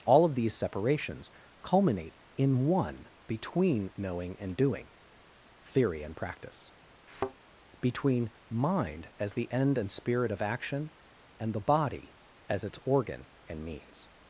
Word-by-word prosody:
All 155 +4 +10
of 155 -6 +2
these 115 -3 +1
separations 125 +8 0 0.3
culminate 130 - +3 0.2
in 135 -1 +4
one 175 +3 +1 0.2
between 115 - +1
knowing 90 -1 -5
and 95 -3 -7
doing, 135 -2 +2 0.7
theory 75 -1 +2
and 80 +1 -10
practice, - - -8 1.1
between 125 -2 +2 0.2
mind 115 - 0
as 105 -1 -2
the 120 -1 -3
end 135 +2 +3
and 100 -3 -1
spirit 120 -1 +2
of 100 - -5
action 140 +8 -2 0.5
and 110 -1 -2
the 110 - -2
body 145 +5 +1 0.3
as - - -1
its - - -7
organ 135 0 +1 0.2
and 80 -2 -9
means. 80 -3 -8
120 Hz, 130 wpm, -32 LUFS, 100-140 Hz, 1.1 s, All